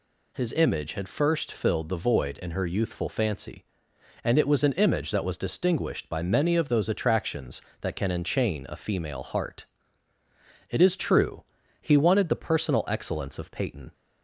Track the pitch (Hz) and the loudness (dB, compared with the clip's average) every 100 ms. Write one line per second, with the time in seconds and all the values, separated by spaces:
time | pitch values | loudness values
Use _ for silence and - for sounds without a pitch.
0 | _ _ _ - 120 151 156 80 73 - | _ _ _ -4 -2 2 2 2 -2 -6
1 | 95 - 151 160 - - 113 82 78 90 | -8 0 0 0 -4 -2 2 2 0 -2
2 | 123 110 71 71 90 85 90 92 110 - | 2 2 0 -4 -6 -2 -2 0 -2 -4
3 | 80 - 110 101 - - _ _ _ _ | -6 -2 -2 -2 -8 -12 _ _ _ _
4 | _ - 120 131 143 143 143 131 202 85 | _ -6 2 2 4 2 2 2 2 2
5 | 73 101 92 87 95 - 135 - 78 - | 0 -2 -2 -2 -4 -2 0 0 -2 -6
6 | - 82 87 113 165 170 156 120 101 104 | -6 -2 0 2 2 0 2 0 0 0
7 | 127 113 - 76 65 - - _ 95 - | 2 2 0 -8 -8 -10 -12 _ -8 -2
8 | 95 87 87 - 117 76 65 - - 95 | 0 0 0 0 0 -2 -8 -8 -4 -4
9 | 78 65 67 104 73 - - _ _ _ | -4 -6 -4 -4 -4 -10 -20 _ _ _
10 | _ _ _ _ - - _ 120 185 - | _ _ _ _ -20 -20 _ 4 4 4
11 | - 165 73 - _ _ _ _ - 147 | 2 4 2 -4 _ _ _ _ 2 4
12 | 160 196 180 110 - 160 - 127 - 110 | 6 4 2 -2 0 0 2 0 0 -2
13 | - 78 69 - 80 - 98 71 76 _ | -2 -4 -4 -6 -10 -4 -6 -6 -14 _
14 | _ _ | _ _